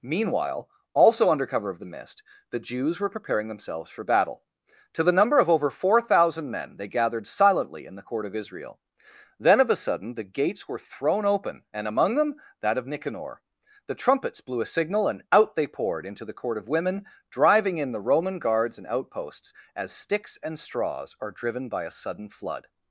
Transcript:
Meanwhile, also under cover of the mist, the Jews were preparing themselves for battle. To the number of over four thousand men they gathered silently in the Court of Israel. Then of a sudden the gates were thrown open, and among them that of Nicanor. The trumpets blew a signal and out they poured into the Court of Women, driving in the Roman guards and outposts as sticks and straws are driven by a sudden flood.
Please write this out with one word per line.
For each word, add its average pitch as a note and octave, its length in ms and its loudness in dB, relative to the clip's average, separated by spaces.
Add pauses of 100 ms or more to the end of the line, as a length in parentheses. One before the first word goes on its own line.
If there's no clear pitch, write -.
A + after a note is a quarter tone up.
Meanwhile, B2 680 -2 (240)
also G3+ 360 8
under C#3+ 160 2
cover G#2+ 240 -2
of F2 100 -8
the - 60 -14
mist, D#2 380 -14 (260)
the A#2+ 100 -4
Jews C3+ 400 -4
were G3 100 -2
preparing A2 380 -2
themselves F2 440 -8
for A2 120 -10
battle. F#2+ 400 2 (500)
To E3 100 -2
the F3 100 4
number A#3 260 4
of E3 100 4
over D3 200 4
four G3+ 320 2
thousand E3+ 480 2
men D2+ 280 -8
they G2+ 100 -6
gathered A#2 400 -2
silently G2+ 580 2
in F2+ 100 -14
the G2 60 -14
Court A2 240 -6
of G2 100 -10
Israel. F#2 440 -10 (600)
Then F3 200 6
of B3 100 4
a G#3+ 60 4
sudden G2+ 400 -4
the A2+ 80 -6
gates C3+ 440 -4
were B2+ 120 -8
thrown F3 460 -2
open, G3+ 460 -2
and G#2+ 160 -6
among D3 280 2
them D4+ 200 0 (240)
that A2 180 0
of B2 100 -4
Nicanor. G#2 540 -8 (440)
The B2+ 100 -4
trumpets - 460 2
blew B2 200 -4
a G#2+ 40 0
signal E3+ 420 0
and G2+ 240 -4
out G#3 240 6
they D3+ 120 0
poured F2 380 -4
into G2+ 200 -10
the G#2 80 -10
Court A#2 240 -4
of G2 100 -8
Women, F3+ 380 -2 (240)
driving F#3 480 4
in C#3 140 -2
the A2 100 -6
Roman E3 360 2
guards A#2 400 0
and G2 100 -14
outposts F#2 680 -6 (220)
as G2 160 -6
sticks - 520 -2
and D#3 160 -8
straws D2 640 -4
are G#2+ 100 -8
driven A#2+ 380 -6
by F2+ 160 -4
a E2+ 60 -8
sudden G2+ 380 -8
flood. D#2+ 380 -8 (220)